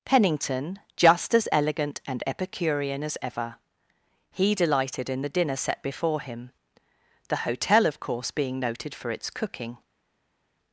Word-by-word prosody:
Pennington 170 - +2 0.2
just 170 +5 +6
as 230 -1 +5
elegant 150 -1 +1
and 130 -3 -4
epicurean 145 -3 -2
as 150 0 -3
ever. 120 -2 -5 0.8
He 200 +3 +2
delighted 135 -8 +1
in 130 0 -2
the 145 +1 -3
dinner 150 -3 +1
set - - -2
before 155 +3 -1
him, 125 -3 -10 0.8
the - - +1
hotel, 205 - +4
of 150 - -1
course, 120 +1 -4
being 130 -3 -2
noted 120 -2 -4
for - - -6
its - - -5
cooking. 120 0 -6
145 Hz, 140 wpm, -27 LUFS, 130-170 Hz, 0.8 s, just